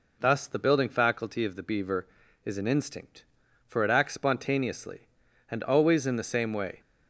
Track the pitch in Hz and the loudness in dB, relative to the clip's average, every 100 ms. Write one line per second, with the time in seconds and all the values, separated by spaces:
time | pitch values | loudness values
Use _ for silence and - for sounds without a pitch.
0 | _ _ 123 139 - 110 131 143 127 - | _ _ 2 2 0 -2 2 2 2 2
1 | 117 113 107 - 110 92 90 104 95 95 | 2 0 -6 -4 -4 -4 -4 -4 -2 -4
2 | - _ _ _ - 101 104 143 - 87 | -4 _ _ _ -8 -4 0 0 -2 -12
3 | - - _ _ _ _ _ 120 104 123 | -16 -20 _ _ _ _ _ 0 2 2
4 | 143 - 139 127 - 139 123 - - 90 | 2 -2 -2 0 0 -2 -2 -6 -12 -14
5 | _ _ _ _ _ 113 - 139 156 160 | _ _ _ _ _ -6 2 4 6 2
6 | 131 120 - 120 113 107 92 - _ _ | 0 -2 -2 -2 -2 -2 -4 -8 _ _